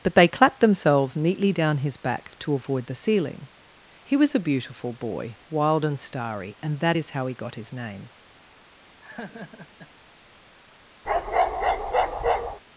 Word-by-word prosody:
But 185 -3 0
they 180 -2 +11
clapped 265 +9 +5
themselves 150 - +4
neatly 185 +5 +2
down 155 -4 +1
his 140 -2 -3
back 125 -2 -6
to 150 - -1
avoid 130 -2 -3
the 130 - -8
ceiling. 210 +10 -1 0.5
He 280 - 0
was 295 -1 +4
a - - +3
beautiful 130 - -3
boy, 115 -1 -8
wild 155 0 +2
and 145 -2 -1
starry, 110 -7 -6
and 150 -2 -4
that 170 0 +2
is 160 0 -3
how 130 -3 -4
he 130 - -5
got 120 +1 -10
his 110 +1 -12
name. 115 -6 -11
145 Hz, 130 wpm, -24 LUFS, 125-170 Hz, 0.5 s, they